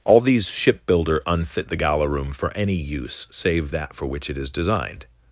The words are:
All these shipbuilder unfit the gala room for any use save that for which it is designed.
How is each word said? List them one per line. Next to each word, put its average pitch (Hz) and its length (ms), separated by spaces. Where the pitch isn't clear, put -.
All 113 160
these 120 280
shipbuilder 80 800
unfit 85 400
the 82 80
gala 76 340
room 69 240
for 76 240
any 101 200
use 71 540
save 82 440
that 76 220
for 73 120
which 69 240
it 69 80
is 67 120
designed. 85 580